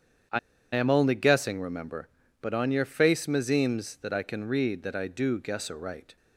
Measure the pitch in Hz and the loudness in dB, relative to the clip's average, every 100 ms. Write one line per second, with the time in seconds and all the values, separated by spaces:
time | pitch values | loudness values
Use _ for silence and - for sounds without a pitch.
0 | _ _ _ 117 _ _ _ 123 123 143 | _ _ _ -6 _ _ _ 0 4 4
1 | 135 123 143 143 - 95 92 87 80 82 | 4 4 4 4 2 -4 -6 -8 -8 -12
2 | - _ _ _ 113 113 127 135 131 - | -12 _ _ _ -4 -2 0 0 -2 4
3 | 156 160 - 143 120 143 131 113 101 - | 4 4 0 -2 2 2 2 0 -6 -10
4 | 104 101 95 110 107 139 127 95 95 95 | -4 -4 -4 -8 -2 0 0 -2 -6 -6
5 | 95 90 131 113 95 104 - 78 90 78 | -6 -2 -2 -2 -4 -6 -6 -8 -10 -10
6 | - - _ | -16 -20 _